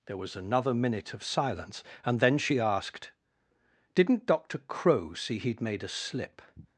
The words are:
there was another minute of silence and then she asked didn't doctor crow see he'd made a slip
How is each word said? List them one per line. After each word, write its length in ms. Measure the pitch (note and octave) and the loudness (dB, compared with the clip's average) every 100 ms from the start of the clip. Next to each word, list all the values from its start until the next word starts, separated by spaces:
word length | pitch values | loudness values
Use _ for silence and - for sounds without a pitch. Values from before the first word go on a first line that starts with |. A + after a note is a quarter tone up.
there 120 | - F#2+ | -8 -8
was 180 | F#2+ | -8
another 380 | - F#2+ B2 C3 | -8 0 0 2
minute 400 | A#2+ B2 G#2+ - | 2 0 -2 -6
of 100 | G2+ | -12
silence 600 | - - C3+ F2+ - - - - | -4 -2 0 -4 -8 -14 -16 -8
and 160 | - A#2+ | -2 4
then 180 | B2+ C#3+ | 4 4
she 220 | - C3+ | 2 2
asked 520 | A2 G2 - - - _ _ _ _ _ _ _ _ | 2 0 -4 -12 -18 _ _ _ _ _ _ _ _
didn't 320 | - F3+ B3 - | 2 4 2 2
doctor 320 | D#3+ _ D3 | 0 _ -12
crow 540 | - - F3+ B2 E2 | -8 2 4 4 0
see 260 | F2 - A2 | -10 -6 -2
he'd 220 | A#2 A2+ | -2 -4
made 220 | A2 G#2 | -4 -6
a 60 | G2 | -6
slip 520 | - - C3 F#2 - - - - | -8 -6 -6 -8 -12 -20 -20 -20